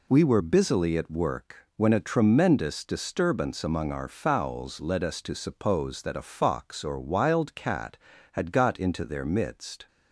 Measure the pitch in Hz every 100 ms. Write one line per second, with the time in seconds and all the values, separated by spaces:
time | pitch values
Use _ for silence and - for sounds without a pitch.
0 | _ 135 160 110 82 185 196 113 85 82
1 | - 80 80 64 _ - _ - 110 110
2 | - 123 107 123 185 143 76 - - 82
3 | - - 175 135 71 - 82 80 78 69
4 | 65 - 160 135 69 62 65 - 76 92
5 | 82 - - - - - 107 87 67 -
6 | - 69 - - 139 62 _ - 78 67
7 | 65 92 143 165 156 - 131 78 57 -
8 | _ - _ - 85 131 123 - 90 85
9 | 64 71 69 101 73 - - - - _
10 | _